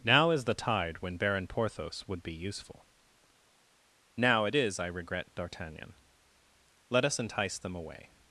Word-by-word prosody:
"Now 145 +8 +9
is 150 -6 +1
the - - +2
tide 95 -7 -1
when 90 -1 -6
Baron 100 -1 +1
Porthos - - -4
would 95 -4 -7
be 85 - -8
useful." 95 +5 -10 1.3
"Now 115 -2 +6
it 105 - -1
is 105 -10 +3
I 85 - -2
regret 90 0 -6
D'Artagnan." 85 -3 -10 1.0
"Let 125 +2 +5
us 145 -1 +1
entice 105 -4 -2
them 95 -3 -8
away." 80 -4 -13
95 Hz, 150 wpm, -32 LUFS, 85-115 Hz, 1.3 s, Now